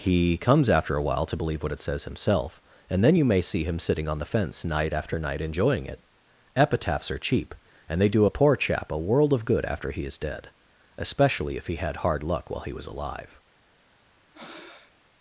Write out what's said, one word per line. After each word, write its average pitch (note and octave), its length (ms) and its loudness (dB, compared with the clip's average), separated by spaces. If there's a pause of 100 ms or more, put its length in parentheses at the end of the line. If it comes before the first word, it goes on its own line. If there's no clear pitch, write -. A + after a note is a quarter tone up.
He F2 340 4
comes C3 320 4
after D#2+ 280 2
a C#2+ 60 0
while C#2+ 260 -2
to E2+ 100 -6
believe D#2+ 260 -4
what D2 120 -4
it - 80 -10
says C#2+ 240 -4
himself, - 560 -2 (280)
and F#2+ 140 2
then D#3+ 120 6
you D#3+ 100 4
may G2+ 180 4
see - 220 -2
him E2+ 160 -2
sitting D#2 280 -2
on D2+ 120 -2
the - 100 -6
fence G2 340 -2
night D#2 300 -2
after D2+ 240 -4
night D2+ 240 -4
enjoying E2+ 440 0
it. - 180 -12 (520)
Epitaphs A#2+ 540 0
are C#2 80 -4
cheap, - 340 -2 (380)
and F2 100 0
they G#2 80 6
do G#2 180 6
a G2 120 4
poor C#3+ 220 4
chap - 340 -2
a D2+ 80 -4
world B2+ 320 2
of A#2+ 140 0
good G#2+ 180 2
after C#2+ 280 -4
he D#2 120 -6
is C2+ 140 -6
dead, - 320 -8 (480)
especially D2+ 580 0
if A#1+ 120 -8
he E2+ 100 -2
had D#2 260 -6
hard D#2 200 0
luck D#2 260 -2
while - 140 -6
he C#2+ 100 -8
was C2+ 140 -10
alive. - 520 -10 (1800)